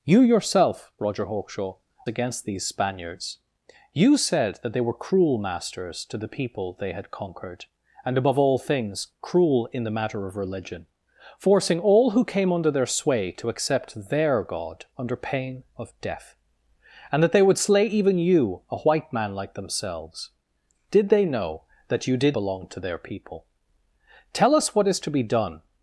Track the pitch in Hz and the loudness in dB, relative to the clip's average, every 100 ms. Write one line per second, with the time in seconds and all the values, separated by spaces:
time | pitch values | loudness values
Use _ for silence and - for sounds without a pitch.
0 | - 208 247 226 - 196 147 98 - _ | 6 6 8 4 2 4 4 2 -14 _
1 | 104 104 95 107 - - 95 - _ _ | -4 -2 -4 -6 -8 -8 -8 -8 _ _
2 | - 113 123 - - 95 - - 98 92 | -8 -4 -4 -4 -8 -6 -8 -4 -4 -4
3 | 85 92 - - _ _ _ _ _ 139 | -12 -10 -14 -14 _ _ _ _ _ 2
4 | 233 294 - 165 110 - 120 117 117 117 | 4 4 2 0 0 -2 -4 -2 -2 -4
5 | - 190 165 120 98 87 - - 90 82 | 0 2 4 2 -2 -6 -8 -10 -10 -10
6 | - 117 107 - 127 - 92 92 98 87 | -10 -10 -8 -8 -8 -6 -8 -6 -8 -8
7 | - - 98 87 92 90 - _ _ - | -12 -12 -12 -12 -14 -14 -20 _ _ -10
8 | 127 127 135 135 139 127 - 143 104 95 | -4 0 0 2 2 0 -2 -4 -4 -8
9 | - _ - 180 170 127 117 127 110 110 | -12 _ -2 2 4 2 -2 -6 -4 -4
10 | 110 110 98 98 98 95 92 87 80 _ | -4 -6 -8 -6 -6 -8 -10 -14 -16 _
11 | _ _ - - 190 196 - 170 202 208 | _ _ -20 -2 4 4 4 0 4 6
12 | 262 208 233 190 190 175 156 139 123 - | 6 2 0 0 2 2 2 2 -2 0
13 | 151 123 90 - 117 110 - 135 - 110 | 0 0 -2 -4 -6 -6 -2 -2 -4 -16
14 | 98 143 156 123 90 85 82 85 - - | -4 -2 2 0 -2 -8 -8 -12 -18 -10
15 | 123 123 - 135 131 127 - - 113 _ | -6 -6 -6 -6 -6 -12 -18 -14 -14 _
16 | 101 82 - _ _ _ _ _ _ - | -10 -10 -14 _ _ _ _ _ _ -20
17 | - 143 165 208 196 180 - 202 220 214 | -4 2 4 6 6 4 4 4 4 2
18 | 196 185 170 175 110 87 _ - 156 156 | 2 2 4 4 2 -4 _ 0 2 2
19 | - 117 107 98 98 - 95 - 101 82 | -2 -6 -4 -6 -8 -10 -8 -8 -6 -8
20 | 80 - - _ _ _ _ _ _ 196 | -12 -16 -18 _ _ _ _ _ _ 2
21 | 202 208 190 123 85 78 _ _ _ 120 | 6 4 4 -2 -4 -8 _ _ _ -4
22 | - 127 143 123 98 92 87 - 92 82 | 0 2 2 0 -4 -6 -10 -10 -8 -8
23 | - 98 - 82 _ _ _ _ _ _ | -10 -14 -14 -18 _ _ _ _ _ _
24 | _ - _ - 240 302 - 208 202 180 | _ -20 _ 0 4 4 2 0 0 -2
25 | - 147 110 120 98 78 _ _ | -2 -2 0 0 -2 -8 _ _